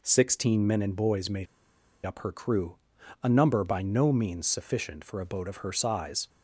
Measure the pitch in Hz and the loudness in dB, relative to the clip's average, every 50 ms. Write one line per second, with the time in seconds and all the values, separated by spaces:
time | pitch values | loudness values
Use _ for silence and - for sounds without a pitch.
0 | _ - - - 127 123 - - - 120 110 107 104 104 110 104 101 101 95 92 | _ 4 4 4 6 4 2 0 2 2 4 4 4 4 2 2 0 -2 -2 0
1 | 107 110 107 98 90 95 101 95 92 - _ _ _ _ _ _ _ _ _ _ | 0 0 0 0 -2 -4 -6 -6 -6 -10 _ _ _ _ _ _ _ _ _ _
2 | - 92 - - - 82 78 - - - 117 101 87 87 - _ _ _ _ _ | -10 -10 -10 -8 -10 -10 -10 -6 -2 0 0 0 0 -2 -10 _ _ _ _ _
3 | - - - _ - 123 120 131 151 151 120 107 95 92 98 92 95 98 101 120 | -20 -20 -14 _ 2 4 6 6 6 4 4 0 0 0 -2 -2 -2 0 2 2
4 | 147 151 139 120 110 95 87 85 80 - - - - - 131 113 - - 78 76 | 2 4 4 2 0 -2 -4 -4 -4 -4 -4 -6 -4 -4 -4 -4 -4 -8 -10 -14
5 | - - - 98 92 90 104 95 90 95 95 - - 98 95 - - 117 110 92 | -14 -10 -8 -8 -6 -6 -6 -6 -6 -8 -8 -8 -8 -6 -4 -2 -2 -2 -2 -2
6 | 80 73 73 - - _ _ _ | -6 -6 -8 -8 -8 _ _ _